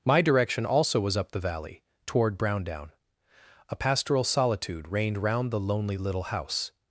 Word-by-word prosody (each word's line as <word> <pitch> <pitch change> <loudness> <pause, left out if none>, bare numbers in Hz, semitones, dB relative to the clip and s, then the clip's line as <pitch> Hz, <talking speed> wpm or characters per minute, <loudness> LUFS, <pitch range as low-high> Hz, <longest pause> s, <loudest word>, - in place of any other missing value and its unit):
my 165 - +6
direction 130 -7 +3
also 150 +6 +3
was 100 -1 0
up 100 -3 -2
the 105 - -4
valley, 80 -5 -7 0.2
toward 110 -5 +1
Browndown. 85 -8 -3 0.8
A - - -5
pastoral 135 0 +2
solitude 100 - 0
reigned 105 0 -1
round 115 +4 0
the 110 - -1
lonely 105 0 -2
little 95 -1 -3
house. - - -3
105 Hz, 155 wpm, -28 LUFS, 95-125 Hz, 0.8 s, my